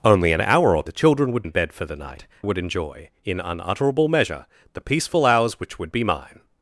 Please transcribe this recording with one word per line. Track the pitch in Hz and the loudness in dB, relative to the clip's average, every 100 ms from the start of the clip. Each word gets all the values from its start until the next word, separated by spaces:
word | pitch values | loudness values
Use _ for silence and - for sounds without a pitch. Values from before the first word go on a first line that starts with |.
Only | 110 101 85 | 6 4 4
an | 80 | 0
hour | 101 151 143 | 2 2 4
or | 80 - | 2 -2
the | |
children | - 156 143 135 | 2 2 4 0
would | 120 | -2
in | 101 | -4
bed | 90 82 | -4 -4
for | - | -6
the | 78 | -10
night, | 73 71 67 - _ | -8 -12 -16 -20 _
would | 101 92 | -4 -4
enjoy, | 87 90 78 - - _ | -4 -6 -6 -12 -20 _
in | - 90 | -6 -6
unutterable | 87 85 87 101 139 139 156 | -6 -8 -6 0 0 2 2
measure, | 160 107 73 - _ _ | 2 0 -4 -14 _ _
the | - | -16
peaceful | - 147 - 175 135 | -4 -4 0 2 4
hours | 117 117 - | 4 2 -4
which | - - | -12 -10
would | 82 | -6
be | 120 | -2
mine. | 110 76 65 - _ _ | -2 -2 -6 -20 _ _